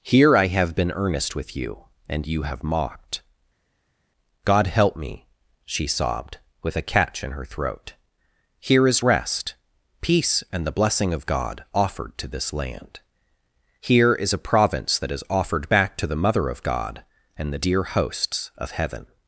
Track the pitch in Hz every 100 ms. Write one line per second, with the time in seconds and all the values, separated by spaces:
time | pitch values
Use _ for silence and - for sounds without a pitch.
0 | - 123 151 117 95 95 87 82 87 87
1 | 98 73 - 76 - 69 58 52 - _
2 | - 76 76 80 73 67 78 80 67 -
3 | _ - _ _ _ _ _ _ _ _
4 | _ _ _ _ - 101 95 113 101 -
5 | 67 53 _ _ _ _ - - 73 -
6 | 62 57 - - _ _ 82 80 - 101
7 | - - 67 67 67 - 67 50 - _
8 | _ _ _ _ _ _ - 131 131 120
9 | 123 90 - - - - _ _ _ _
10 | - 170 - - - 90 76 76 107 -
11 | 98 80 - 67 58 - - - 98 -
12 | 55 - 67 67 - 73 65 58 - -
13 | _ _ _ _ _ _ _ _ - 120
14 | 120 113 98 98 - 110 104 69 50 -
15 | 71 69 - 95 - 80 71 104 95 -
16 | 80 76 95 110 69 62 - 60 55 53
17 | _ _ _ - 76 71 90 92 90 107
18 | 65 - - - - - - - 78 57
19 | 50 _